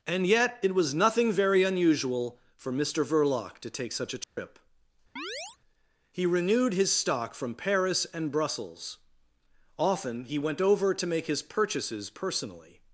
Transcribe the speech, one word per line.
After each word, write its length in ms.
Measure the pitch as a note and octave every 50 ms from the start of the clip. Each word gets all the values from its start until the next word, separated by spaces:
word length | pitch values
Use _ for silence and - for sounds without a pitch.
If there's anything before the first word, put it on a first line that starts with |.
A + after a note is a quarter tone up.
| _
And 180 | - F3 F#3 F#3
yet 320 | F3+ G#3+ A#3 A#3+ A#3+ A#3+ -
it 140 | - F#3+ F#3
was 200 | F#3 E3 C#3 C3+
nothing 360 | D#3 G3+ A3+ A3 A#3 A#3+ A#3
very 320 | F#3+ F3 G3 G3 G3 F#3+ F#3
unusual 760 | F#3+ F#3+ F3+ F3 E3 D3+ C3 C#3 B2+ B2 B2 A#2+ A#2+ A#2 _ _ _ _
for 140 | _ - C3+
Mister 340 | B2+ C3+ D3 C#3+ - D#3+ C#3+
Verloc 540 | A#2 D#3 D#3 D3 C#3+ C3+ A#2 G2+ F2+ - -
to 100 | - A#2
take 220 | - - B2 A2+
such 220 | - - B2+ - -
a 60 | B2
trip. 400 | - _ _ A2+ F#2 - - - _ _ _ _ _ _ _ _ _ _ _ - D#4+ G4 A4+ C#5 E5+ G#5 - _ _ _ _ _ _ _ _ _ _ _
He 160 | _ - F3+
renewed 460 | F3 F3 F3 F3 F#3 G#3+ B3 B3+ B3+
his 200 | F#3 F#3 G3 F#3+
stock 420 | - - - F3+ D3 B2 A#2 A2 -
from 200 | - C#3+ A#2+ A#2
Paris 520 | - - F#3+ G3+ F#3+ F#3 F#3 F3 - - -
and 180 | - E3 D#3+ D3
Brussels. 680 | C3 D3+ D#3 D3+ - - G#2+ E2+ E2 - - - - _ _ _ _ _ _ _ _ _ _ _ _ _ _ _ _
Often 480 | - D3+ F#3 G3 F3 - B2+ A#2 A#2+ B2+
he 140 | A2+ D3
went 240 | D3 C#3+ D#3 D3+ -
over 340 | F#3 G3 G#3 F3+ F#3+ G3 F#3
to 120 | - F#3
make 200 | F3 E3 E3 D#3+
his 160 | - D3 C#3
purchases 680 | - _ - A3 G#3+ G3+ - C#3+ - - A#2 G#2 G2+ -
personally. 720 | _ - F#3+ F#3+ - - - G#2+ F2 E2+ D#2 B1 C2+ _ _ _